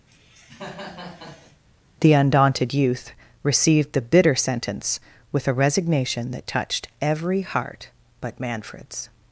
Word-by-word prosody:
The 160 -1 +7
undaunted 135 -3 +4
youth 130 -3 -1 0.3
received 150 +2 +3
the 135 - 0
bitter 160 +4 +5
sentence 130 -2 -2 0.3
with 140 -2 -2
a - - +3
resignation 135 -3 0
that - - -11
touched - - -3
every 165 +6 -1
heart 185 - -6 0.3
but - - -10
Manfred's. 120 -4 -9
140 Hz, 105 wpm, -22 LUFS, 125-155 Hz, 0.3 s, The